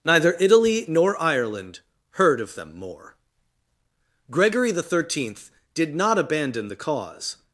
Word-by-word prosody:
Neither 170 +2 +4
Italy 225 +2 +4
nor 165 +5 +1
Ireland 110 - -2 0.3
heard - - +3
of - - -9
them 80 0 -15
more. 90 0 -16 1.1
Gregory 220 +7 +2
the 175 -5 -2
Thirteenth. 155 - -4 0.2
did 160 -2 -2
not 215 +6 +2
abandon 130 -9 -3
the 100 - -11
cause. - - -7
165 Hz, 125 wpm, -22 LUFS, 115-195 Hz, 1.1 s, Neither